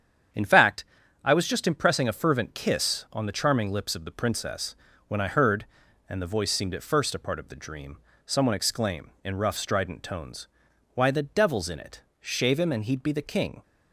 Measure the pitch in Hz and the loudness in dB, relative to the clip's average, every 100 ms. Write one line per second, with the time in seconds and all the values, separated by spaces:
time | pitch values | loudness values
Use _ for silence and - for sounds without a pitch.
0 | _ _ _ 110 104 190 110 - - _ | _ _ _ -6 6 8 8 4 -18 _
1 | _ _ - 160 170 247 185 156 185 - | _ _ 2 2 2 0 -2 2 2 2
2 | 123 - 165 127 95 - - 165 - - | 0 2 2 2 -2 -4 -2 0 -2 -4
3 | - 113 104 - 147 131 104 101 - 87 | -8 -6 -4 0 2 2 0 -4 -4 -8
4 | 80 - 120 107 71 - - - - _ | -8 -4 -2 -2 -6 -8 -10 -12 -20 _
5 | _ 104 98 - 123 104 - _ _ _ | _ -4 0 2 2 2 -6 _ _ _
6 | _ 98 87 110 101 - 98 92 - 151 | _ -8 -4 -2 -2 -2 -4 -6 0 0
7 | 131 - - 76 65 67 76 76 69 73 | 0 -6 -6 -8 -8 -16 -12 -12 -14 -18
8 | _ _ - - 131 101 - - 107 82 | _ _ -4 2 2 2 -2 0 -2 -2
9 | - _ 95 95 104 - - 101 95 73 | -12 _ -6 0 0 -2 -2 0 0 -8
10 | - 92 65 - - _ _ _ _ - | -8 -8 -8 -14 -18 _ _ _ _ 0
11 | 131 147 143 - 214 117 85 76 - - | 2 2 -2 2 2 2 -4 -8 -12 -20
12 | _ _ - - 127 139 175 120 104 135 | _ _ -8 0 2 4 2 0 0 -2
13 | 151 147 - 208 98 - _ _ _ | 0 -4 -2 -2 -2 -6 _ _ _